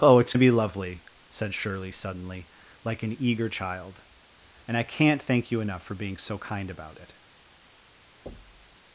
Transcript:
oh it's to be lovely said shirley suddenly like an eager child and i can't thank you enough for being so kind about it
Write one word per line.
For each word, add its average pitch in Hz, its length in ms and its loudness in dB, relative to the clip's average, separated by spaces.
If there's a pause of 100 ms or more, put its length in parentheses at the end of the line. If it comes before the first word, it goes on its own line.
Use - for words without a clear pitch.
oh 131 180 10
it's 117 140 2
to - 60 0
be 127 140 8
lovely 95 520 -2 (260)
said 104 240 -6
shirley 95 380 -6
suddenly 92 560 -10 (360)
like 113 200 -4
an 110 160 -4
eager 117 300 0
child 92 520 -8 (680)
and 117 80 -4
i 117 80 2
can't 151 380 2
thank 120 300 0
you 113 100 0
enough 98 220 -6
for - 120 -10
being 95 220 -8
so - 200 -8
kind 98 320 -8
about 78 320 -14
it - 140 -20 (1800)